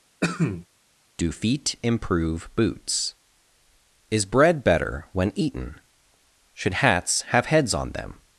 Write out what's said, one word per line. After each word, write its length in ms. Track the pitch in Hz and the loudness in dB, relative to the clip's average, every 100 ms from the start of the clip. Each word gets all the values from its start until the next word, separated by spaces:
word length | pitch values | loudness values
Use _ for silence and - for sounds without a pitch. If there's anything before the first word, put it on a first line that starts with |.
| _ _ 170 - 147 87 - _ _ _ _ - | _ _ -4 0 -2 -2 -12 _ _ _ _ -4
"Do 140 | 85 | -4
Feet 440 | - 107 143 - - | 0 0 0 -4 -4
Improve 680 | 117 117 - 90 82 82 - | -2 -2 0 0 0 -2 -4
Boots?" 600 | - 104 - - - - - _ _ _ _ _ _ _ _ _ | 0 0 0 -6 -4 -6 -10 _ _ _ _ _ _ _ _ _
"Is 140 | 110 | -2
Bread 400 | 98 123 160 160 | 0 4 4 4
Better 420 | 107 82 - 65 - | 2 2 0 -6 -6
when 200 | 92 90 | -2 0
Eaten?" 460 | - 156 - 60 - _ _ _ _ _ _ _ | 0 -4 -4 -10 -14 _ _ _ _ _ _ _
"Should 220 | - 104 | -6 -4
Hats 480 | 87 131 90 - - - | 2 2 2 0 -4 0
have 180 | 120 - | 0 2
Heads 280 | 156 123 | 0 2
on 180 | 87 64 | -4 -4
them?" 280 | - - - _ | -8 -12 -16 _